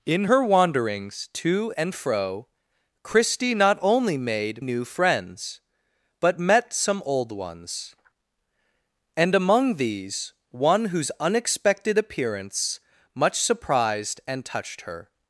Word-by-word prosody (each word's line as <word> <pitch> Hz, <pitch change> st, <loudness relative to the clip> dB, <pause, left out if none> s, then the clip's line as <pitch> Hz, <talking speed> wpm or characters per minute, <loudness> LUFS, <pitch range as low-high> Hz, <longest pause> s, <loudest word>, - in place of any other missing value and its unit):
In 170 Hz, +6 st, +1 dB
her 255 Hz, +6 st, +5 dB
wanderings 130 Hz, -, +1 dB
to 200 Hz, +7 st, -1 dB
and 160 Hz, +5 st, -2 dB
fro, 100 Hz, -, -4 dB, 0.6 s
Christie 235 Hz, +3 st, +2 dB
not 200 Hz, -1 st, +5 dB
only 205 Hz, -, +2 dB
made 110 Hz, -2 st, -4 dB
new 125 Hz, -2 st, -4 dB
friends, 120 Hz, -, -1 dB, 0.6 s
but 175 Hz, +1 st, +2 dB
met 215 Hz, +7 st, +3 dB
some 200 Hz, -1 st, 0 dB
old 130 Hz, -5 st, -2 dB
ones; 85 Hz, -4 st, -9 dB, 1.2 s
and 170 Hz, +4 st, +3 dB
among 220 Hz, +7 st, +4 dB
these 100 Hz, -6 st, -5 dB, 0.2 s
one 155 Hz, -, +2 dB
whose 175 Hz, -8 st, -2 dB
unexpected 205 Hz, +3 st, +1 dB
appearance 105 Hz, -, -2 dB, 0.3 s
much -, -, +1 dB
surprised 105 Hz, -2 st, 0 dB
and 130 Hz, -1 st, -6 dB
touched -, -, -8 dB
her. -, -, -13 dB
165 Hz, 115 wpm, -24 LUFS, -, 1.2 s, her